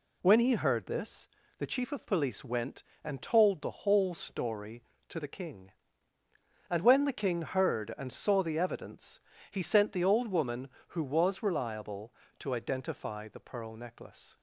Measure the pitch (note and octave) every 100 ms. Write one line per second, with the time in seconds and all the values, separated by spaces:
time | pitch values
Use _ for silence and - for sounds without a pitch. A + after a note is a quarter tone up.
0 | _ _ F3 A3+ B3 G#3+ C#3 A#2 G2 A#2+
1 | G#3+ - - _ _ _ C#3+ - B3 C#4+
2 | - F3+ C#3 A2+ B2 A#2+ A#2+ - _ _
3 | - C#3 - A3+ G#3 E3+ C3 - G3+ G#3
4 | F#3+ E3+ - - B2 A2 G#2 A#2 _ _
5 | _ E3 D3+ - E3+ G2+ F#2 _ _ _
6 | _ _ _ _ _ _ _ E3+ G3 C4+
7 | C#4+ - F#3+ E3+ E3 F#3+ F#3 A2+ G#2 -
8 | C3 - - G3 E3 D#3 F3 C#3 G2+ -
9 | - - _ - - G3 - G#3+ G#3 F#3+
10 | F3+ A3 A#3+ F3+ B2+ A#2+ C3+ - _ E3+
11 | C#3 D3+ F3+ F#3 G#3 E3 A#2+ A2 G#2+ G2+
12 | A2 _ - _ C#3+ A#2+ A2 C3 B2+ C#3+
13 | B2 G#2+ G#2+ A#2 - A#2+ A2+ A2+ A#2+ -
14 | G#2+ - - -